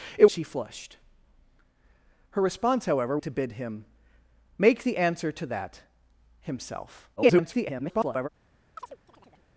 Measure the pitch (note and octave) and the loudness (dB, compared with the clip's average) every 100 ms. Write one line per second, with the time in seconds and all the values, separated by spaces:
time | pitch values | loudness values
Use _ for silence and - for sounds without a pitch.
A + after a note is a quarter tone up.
0 | - - G#3 - D3+ C3+ A2 - - - | -14 6 6 6 -8 -8 -10 -14 -18 -20
1 | - _ _ _ _ _ _ _ _ _ | -20 _ _ _ _ _ _ _ _ _
2 | _ _ _ G#3 F#3+ - A#3 B3+ - C#3 | _ _ _ -2 0 0 0 0 0 0
3 | B2 D3 D3+ C3+ B2+ A2 A#2+ G#2+ G#2 _ | 0 -2 -4 -6 -6 -6 -10 -10 -14 _
4 | _ _ _ _ _ - G3+ A#3+ B3+ F#3+ | _ _ _ _ _ 4 4 4 -2 0
5 | F3 E3+ D#3+ D3 D3 G#2+ F#2+ - _ _ | 0 0 -6 -6 -6 -6 -8 -14 _ _
6 | _ _ _ _ - B2+ - - - - | _ _ _ _ -10 -10 -8 -12 -12 -20
7 | - - B3+ F3+ E3 B3 G3+ C3 C#3+ A3 | -18 4 6 6 2 -4 -4 -6 -4 -4
8 | D#3 B2+ C3 _ _ _ _ - - C5 | -4 -4 -8 _ _ _ _ -20 -20 -20
9 | _ - A#3 D#3 _ | _ -20 -20 -20 _